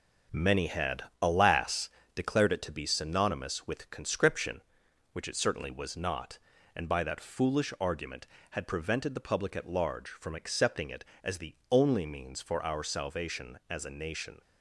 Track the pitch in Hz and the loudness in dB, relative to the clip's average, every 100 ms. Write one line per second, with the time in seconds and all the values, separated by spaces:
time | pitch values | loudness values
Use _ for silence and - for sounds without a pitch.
0 | _ _ _ - 90 98 82 85 69 67 | _ _ _ 0 4 4 2 -2 -2 -4
1 | - _ 90 87 101 73 - - - _ | -8 _ 2 8 8 8 2 -6 -8 _
2 | _ - - 110 104 87 - 78 73 - | _ -8 0 4 4 4 -4 -6 -4 -2
3 | 78 90 101 73 65 - - 78 - - | 0 2 2 0 -6 -8 -6 -8 -10 -10
4 | - - 156 - - - _ _ _ _ | -6 4 4 4 -6 -8 _ _ _ _
5 | _ 90 - - 110 - 69 65 71 - | _ -10 -8 0 0 0 -6 -6 -8 -4
6 | 87 69 62 - _ _ - - 80 87 | -2 -4 -8 -18 _ _ -14 -10 0 0
7 | 78 78 - - 131 143 139 - 92 80 | 0 -4 -10 0 2 2 0 -2 -2 -2
8 | 69 64 - - - - 95 90 82 120 | -6 -12 -16 -20 -8 -6 -2 -2 0 0
9 | 147 127 - 98 95 87 82 90 80 62 | 0 -6 -2 -2 0 -6 -2 0 0 -2
10 | - - 80 82 - - 123 - 73 62 | -12 -12 -8 -8 -6 2 2 2 -8 -10
11 | - - - 92 80 - _ 127 143 117 | -14 -8 -8 -6 -10 -14 _ 6 8 4
12 | 76 73 65 65 - 85 80 78 76 82 | 0 -6 -10 -12 -4 -2 -2 -4 -4 -4
13 | 73 85 82 - 62 64 _ 82 71 71 | -4 -4 -6 -6 -10 -16 _ -8 -6 -6
14 | 80 78 - - _ _ | -6 -6 -10 -14 _ _